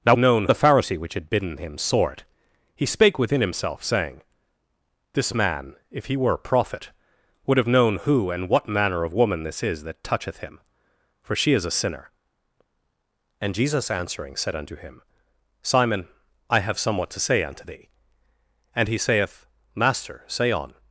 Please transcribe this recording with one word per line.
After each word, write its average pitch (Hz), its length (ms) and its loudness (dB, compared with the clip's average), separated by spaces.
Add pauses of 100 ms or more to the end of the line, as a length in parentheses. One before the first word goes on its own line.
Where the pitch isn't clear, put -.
Now 120 100 8
known 120 320 4
the 90 60 4
Pharisee 131 440 4
which 80 160 -8
had 78 160 -8
bidden 95 260 -2
him 76 220 -12
saw 101 300 0
it, - 160 -12 (500)
he 143 120 -2
spake - 320 4
within 131 220 0
himself, 92 440 -4
saying, 82 380 -2 (920)
This 127 200 -2
man, 80 400 -2 (160)
if 151 160 -12
he 131 100 -4
were 127 180 2
a - 140 -8
prophet, - 420 -2 (560)
would 135 120 4
have 117 80 2
known 117 320 4
who 120 320 0
and 90 180 -4
what 117 200 2
manner 101 360 0
of 82 100 -4
woman 95 300 2
this 78 180 -8
is 82 220 -4
that - 200 -12
toucheth - 340 -6
him: - 220 -14 (600)
for - 120 -6
she 143 200 2
is 98 100 2
a 82 60 -4
sinner. 80 400 -6 (1300)
And 101 140 -4
Jesus 139 360 -2
answering 87 460 -6
said - 180 -4
unto 78 220 -8
him, - 240 -18 (640)
Simon, 113 440 2 (440)
I 113 120 4
have 101 180 -4
somewhat 95 320 -2
to - 80 -12
say 113 240 0
unto 69 200 -10
thee. - 260 -16 (840)
And 117 120 2
he 110 100 -2
saith, 104 480 0 (300)
Master, - 520 -2
say 120 240 0
on. 73 220 -4 (180)